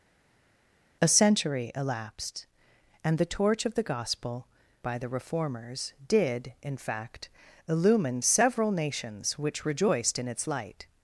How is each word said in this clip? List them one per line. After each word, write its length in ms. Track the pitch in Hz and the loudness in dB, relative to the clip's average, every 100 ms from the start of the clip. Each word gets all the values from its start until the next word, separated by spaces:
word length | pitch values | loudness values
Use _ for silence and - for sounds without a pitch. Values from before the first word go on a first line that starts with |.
| _ _ _ _ _ _ _ _ _ _ | _ _ _ _ _ _ _ _ _ _
A 60 | 165 | 4
century 640 | - 208 208 160 135 120 - | 8 8 6 2 -4 -4 -4
elapsed, 680 | 135 113 107 - - - - _ _ _ _ _ | -4 -4 -8 -12 -12 -12 -18 _ _ _ _ _
and 120 | 156 160 | -2 0
the 80 | |
torch 400 | 170 - 202 220 | 0 2 2 2
of 100 | 226 | 0
the 120 | 226 220 | -2 -2
Gospel, 600 | 123 117 - 123 120 - _ _ _ | -4 -4 -6 -6 -8 -12 _ _ _
by 160 | - 120 | -6 -6
the 100 | 123 | -4
Reformers, 840 | 127 - 165 151 120 117 131 - _ 135 | -6 -4 -4 -2 -6 -10 -10 -10 _ 2
did, 420 | 214 151 120 131 - | 4 4 -2 -8 -12
in 140 | 143 135 | -10 -8
fact, 540 | - 110 110 - - - - - - | -6 -6 -8 -16 -20 -20 -20 -18 -4
illumine 500 | 160 185 226 139 123 | 2 4 4 2 0
several 500 | - - 247 247 214 | 2 4 4 2 0
nations 680 | 185 151 - 117 104 - - | 0 -2 -4 -10 -8 -8 -4
which 260 | 147 - | -4 -2
rejoiced 540 | 151 143 190 135 110 - | -4 0 2 2 0 -4
in 100 | 123 | -6
its 180 | 117 - | -6 -4
light. 420 | 139 101 - - _ | -4 -6 -16 -20 _